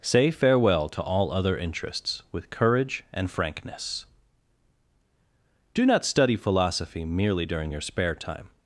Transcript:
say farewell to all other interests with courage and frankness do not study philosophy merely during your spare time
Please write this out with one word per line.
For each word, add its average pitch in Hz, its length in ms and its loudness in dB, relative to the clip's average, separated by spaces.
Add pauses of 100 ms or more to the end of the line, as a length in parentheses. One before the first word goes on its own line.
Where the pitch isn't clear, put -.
say 135 300 4
farewell 113 580 4
to - 120 -6
all 92 300 0
other 95 240 0
interests - 760 -6
with 87 180 -8
courage 123 540 0 (100)
and 92 160 -4
frankness - 800 -8 (1700)
do 247 100 2
not 247 180 4
study 127 320 4
philosophy 90 720 -2
merely 90 400 0
during 78 300 -4
your 73 100 -6
spare 82 340 -4
time 80 340 -12 (160)